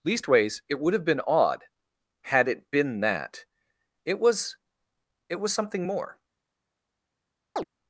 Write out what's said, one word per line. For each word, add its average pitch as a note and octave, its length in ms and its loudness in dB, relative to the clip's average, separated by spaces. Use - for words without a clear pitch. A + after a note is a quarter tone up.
Leastways, C3 640 2
it C#3+ 100 -4
would D#3+ 140 0
have F#3 120 -4
been C#3+ 220 0
odd, A#2 360 2
had B2+ 240 2
it - 240 -6
been C#3 300 0
that. F#2+ 440 -4
It G3 140 -4
was A3+ 380 0
it F3 100 -8
was G3+ 140 -4
something G3+ 360 -4
more. F#3+ 340 -8